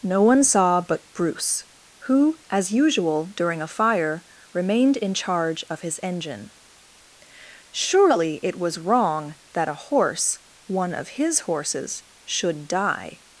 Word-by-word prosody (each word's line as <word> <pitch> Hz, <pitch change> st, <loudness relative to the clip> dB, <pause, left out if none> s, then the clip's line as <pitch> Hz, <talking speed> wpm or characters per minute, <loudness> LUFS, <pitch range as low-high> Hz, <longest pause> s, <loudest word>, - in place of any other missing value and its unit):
No 195 Hz, -1 st, +1 dB
one 255 Hz, +6 st, +7 dB
saw 185 Hz, -8 st, +5 dB
but 175 Hz, -2 st, -5 dB
Bruce, 170 Hz, -3 st, -1 dB, 0.4 s
who, 290 Hz, +4 st, +3 dB
as 195 Hz, 0 st, 0 dB
usual 200 Hz, -, +2 dB
during 170 Hz, -2 st, -2 dB
a 155 Hz, -, -5 dB
fire, 170 Hz, -6 st, 0 dB, 0.3 s
remained 225 Hz, +10 st, +2 dB
in 205 Hz, -5 st, -3 dB
charge 165 Hz, -4 st, -2 dB
of 160 Hz, -1 st, -8 dB
his 165 Hz, -2 st, -5 dB
engine. 175 Hz, -5 st, -8 dB, 1.2 s
Surely 170 Hz, -, +3 dB
it 180 Hz, -, -3 dB
was 175 Hz, -2 st, -3 dB
wrong 160 Hz, -7 st, 0 dB, 0.2 s
that 165 Hz, -2 st, -1 dB
a -, -, -4 dB
horse, 275 Hz, -, 0 dB, 0.3 s
one 185 Hz, -3 st, -2 dB
of -, -, -7 dB
his 310 Hz, +3 st, +1 dB
horses, -, -, -4 dB, 0.2 s
should 155 Hz, -5 st, -2 dB
die 190 Hz, +5 st, -3 dB
180 Hz, 135 wpm, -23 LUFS, 165-225 Hz, 1.2 s, one